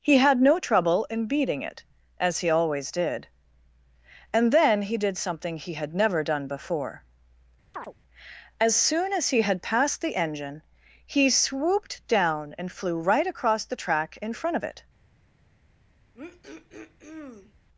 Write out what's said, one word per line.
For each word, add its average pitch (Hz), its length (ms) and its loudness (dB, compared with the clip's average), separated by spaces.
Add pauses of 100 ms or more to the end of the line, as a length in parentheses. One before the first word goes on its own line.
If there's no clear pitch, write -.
He 285 140 6
had 254 240 6
no 285 180 6
trouble 180 520 2
in 226 160 -4
beating 214 340 -2
it, - 220 -10 (360)
as 180 200 0
he 175 100 0
always 160 420 0
did. 156 360 -4 (1040)
And 233 180 4
then 247 300 6
he 202 160 -4
did 196 180 0
something 170 420 -6
he 160 180 -8
had 151 180 -6
never 185 300 2
done 147 240 -2
before. 139 560 -6 (1600)
As 226 160 4
soon 359 360 0
as 359 180 -2
he 240 120 2
had 190 180 0
passed 254 400 0
the 330 140 -4
engine 151 480 -4 (420)
he 277 260 2
swooped - 760 -2
down 156 520 0
and 180 120 -6
flew 175 260 -4
right 196 300 2
across 220 380 -2
the - 180 -8
track 160 360 -2
in 220 160 -8
front 330 220 -4
of 190 60 -2
it. - 220 -12 (3000)